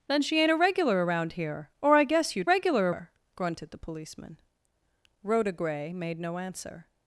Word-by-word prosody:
"Then 285 +1 +2
she 315 +3 +2
ain't 320 0 +5
a 320 - +3
regular 345 - +3
around 165 -1 -2
here, 155 -3 -8
or 290 +1 +6
I 295 0 +7
guess 325 +2 +1
you'd 350 - 0
regular 350 - +2
her!" 170 -1 -7 0.2
grunted 165 -4 -6
the - - -17
policeman. 160 0 -14 0.8
Rhoda 220 0 0
Gray 155 -3 -6
made 165 -2 -7
no 170 0 -7
answer. 180 -2 -11
180 Hz, 180 wpm, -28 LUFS, -, 0.8 s, I